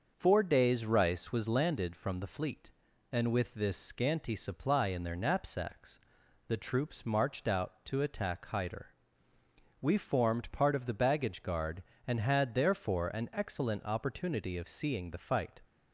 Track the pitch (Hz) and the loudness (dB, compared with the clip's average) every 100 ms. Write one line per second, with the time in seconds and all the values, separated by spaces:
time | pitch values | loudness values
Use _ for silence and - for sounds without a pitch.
0 | _ _ 180 208 190 139 123 123 110 110 | _ _ 6 6 6 6 6 4 4 4
1 | 87 90 - 120 110 117 170 131 90 85 | 6 2 -2 -2 2 2 2 0 -2 -2
2 | 104 92 95 - 151 - - _ _ _ | -4 -4 -6 -6 -6 -6 -16 _ _ _
3 | _ 120 117 120 120 107 104 92 - - | _ 0 2 2 0 0 0 0 -4 0
4 | 123 160 - 107 - 87 127 139 104 90 | 0 0 -2 -4 -4 -4 0 2 2 0
5 | 87 85 117 185 - - 85 - - - | -4 -2 0 -2 -2 -6 -6 -10 -20 -20
6 | _ _ _ _ - 110 - 127 147 - | _ _ _ _ -4 -4 0 -2 -2 -6
7 | - 107 139 - - 95 92 _ - 135 | -2 0 0 -2 -2 0 -2 _ -6 -4
8 | 143 - 95 87 - 107 90 - - _ | -2 -2 -4 -4 -4 -4 -4 -8 -14 _
9 | _ _ _ _ _ _ _ _ 135 208 | _ _ _ _ _ _ _ _ 0 0
10 | - 131 117 117 - - 143 143 123 107 | 0 2 2 2 -4 2 2 2 -4 0
11 | 123 151 120 - - 85 80 87 - - | 2 2 -2 -4 -4 -2 -2 -4 -12 -14
12 | - 120 110 139 131 113 160 196 - 90 | -4 -2 2 2 2 2 0 0 0 0
13 | 87 110 117 220 208 - 127 104 107 110 | 0 -2 -4 -4 -6 -2 -2 -2 -2 -2
14 | 135 - 180 127 92 90 85 - 147 113 | -2 -4 -4 -2 -2 -4 -4 -4 -2 -2
15 | 87 85 - 120 - - - _ _ | -6 -10 -2 -2 -2 -12 -20 _ _